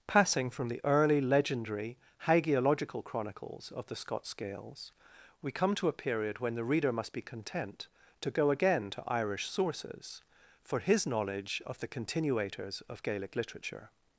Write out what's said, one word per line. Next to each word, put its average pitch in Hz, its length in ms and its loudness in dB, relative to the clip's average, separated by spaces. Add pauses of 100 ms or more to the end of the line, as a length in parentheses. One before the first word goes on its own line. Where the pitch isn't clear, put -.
Passing 143 420 4
from 120 200 -2
the 117 160 -4
early 147 380 6
legendary 120 760 0 (280)
hagiological 147 760 4
chronicles - 720 -8
of 127 120 -8
the 120 80 -8
Scots - 380 -6
Gaels, 107 580 -10 (500)
we 143 100 -4
come 196 240 2
to 185 120 0
a 143 60 2
period 107 460 -2
when 117 160 0
the 117 80 -2
reader 143 280 2
must 113 200 -4
be 117 100 -6
content 113 680 -8 (340)
to 139 100 -2
go 147 180 4
again 139 420 2
to - 160 -8
Irish 107 420 0
sources - 720 -4 (400)
for 131 180 0
his 196 260 4
knowledge 101 600 -2
of - 140 -8
the 117 80 -4
continuators 110 1040 -2
of 117 120 -10
Gaelic 101 340 -4
literature. - 540 -6 (280)